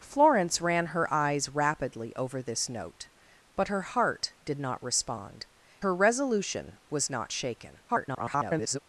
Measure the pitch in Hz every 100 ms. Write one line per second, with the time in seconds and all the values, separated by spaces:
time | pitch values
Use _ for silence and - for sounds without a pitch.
0 | - 277 302 240 170 - 170 170 170 165
1 | - 151 147 147 139 143 147 156 131 113
2 | 113 - 127 135 123 113 - 117 87 -
3 | - _ - - _ - 196 196 175 247
4 | 202 - - - - 143 135 127 127 -
5 | - 113 101 - - _ _ - 196 180
6 | 208 240 277 214 185 - 69 - _ 147
7 | - 127 - - 131 113 - 67 - 240
8 | - 131 120 143 175 160 - 139